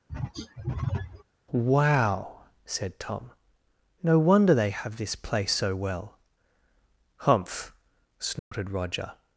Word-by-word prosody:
"Wow!" 130 -4 +3 0.2
said - - -5
Tom. - - -8 0.7
"No 160 -1 +6
wonder 190 +2 +8
they 105 -6 +3
have 105 +2 -7
this 105 -2 -3
place 100 -3 -2
so 95 -2 +2
well." 95 -3 -6 1.0
"Humph," - - +1 0.5
snorted 100 -3 -5
Roger. 90 -2 -4
110 Hz, 90 wpm, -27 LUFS, 100-145 Hz, 1.0 s, wonder